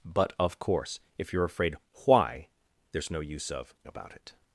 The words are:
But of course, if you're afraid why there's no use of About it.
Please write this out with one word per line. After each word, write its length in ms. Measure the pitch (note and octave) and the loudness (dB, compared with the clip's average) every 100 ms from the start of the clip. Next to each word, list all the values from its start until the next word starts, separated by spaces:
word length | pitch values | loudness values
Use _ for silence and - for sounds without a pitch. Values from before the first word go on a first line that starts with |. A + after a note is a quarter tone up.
But 280 | - F2 F#2+ - | 0 2 2 2
of 180 | F2+ - | 0 0
course, 420 | - E2+ - - _ - | 0 0 -2 -12 _ -10
if 120 | - | -4
you're 140 | F#2 | 0
afraid 300 | F2 - E2+ D2+ _ - | 0 2 -2 -2 _ -4
why 420 | - B2+ C2 - - _ _ _ _ | 6 6 6 -4 -18 _ _ _ _
there's 200 | F#2 - | -6 -4
no 80 | E2 | -6
use 320 | D2+ D2+ - | -6 -8 -6
of 240 | C2+ B1 _ | -8 -8 _
About 260 | - - - | -16 -14 -14
it. 200 | - - - _ | -16 -20 -20 _